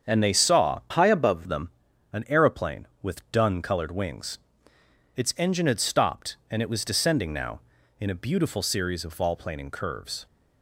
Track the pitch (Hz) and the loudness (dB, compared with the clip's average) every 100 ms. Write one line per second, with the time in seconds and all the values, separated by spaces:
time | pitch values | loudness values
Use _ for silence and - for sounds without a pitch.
0 | - 110 104 95 - 170 78 65 _ 165 | 2 4 4 4 4 6 4 -2 _ 4
1 | 196 208 117 85 87 76 82 _ _ _ | 4 6 2 0 -2 -4 -6 _ _ _
2 | _ 107 - 151 147 - 82 55 - _ | _ -8 0 4 4 2 -6 -6 -14 _
3 | 98 - _ 113 110 92 - 92 78 87 | -8 -8 _ 2 2 0 -2 -2 -2 -4
4 | 95 57 - - _ _ _ _ _ _ | -4 -6 -12 -14 _ _ _ _ _ _
5 | _ - 120 - 175 180 160 110 - - | _ -4 -4 -2 -2 2 0 0 0 2
6 | 101 - - - _ 110 113 110 - 101 | 2 0 -12 -14 _ -4 -2 -4 -2 0
7 | 170 151 85 71 62 53 _ _ _ _ | 2 2 0 -4 -6 -8 _ _ _ _
8 | 101 90 117 185 165 - - 104 90 87 | -4 -4 -4 -2 -2 -2 -2 -2 -2 -4
9 | 82 - 87 85 90 73 69 - 92 58 | -8 -2 -2 -2 -6 -8 -10 -6 -6 -8
10 | - - - _ _ _ | -10 -12 -12 _ _ _